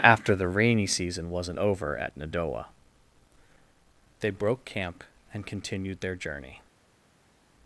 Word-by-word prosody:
After 110 -2 +10
the 95 -1 0
rainy 105 +2 +5
season 90 -2 0
wasn't 90 0 -4
over 75 -9 +1
at - - -5
Nodowa, 80 +3 -4 1.5
they 110 - +1
broke 105 +6 0
camp 90 -4 -5 0.3
and 105 - -8
continued 95 -2 -6
their 95 0 -3
journey. 70 -7 -9
95 Hz, 120 wpm, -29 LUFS, 85-105 Hz, 1.5 s, After